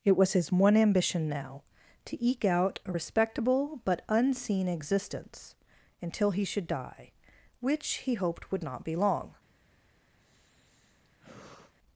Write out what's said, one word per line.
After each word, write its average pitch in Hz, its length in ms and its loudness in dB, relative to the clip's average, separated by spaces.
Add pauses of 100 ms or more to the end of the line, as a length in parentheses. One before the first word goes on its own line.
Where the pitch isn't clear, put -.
It 196 140 6
was 190 160 4
his 175 180 2
one 196 240 6
ambition 185 540 2
now 135 340 -8 (420)
to - 180 -8
eke 240 220 0
out 185 400 2
a 190 80 -6
respectable 254 960 0
but 180 240 0
unseen 220 580 0
existence - 880 -4 (480)
until 202 300 -2
he 196 120 -2
should 180 220 -4
die, 127 460 -8 (480)
which 285 440 -2
he 254 100 0
hoped 180 360 -4
would 180 120 -2
not 131 220 -8
be 165 120 -4
long. 170 380 0 (2500)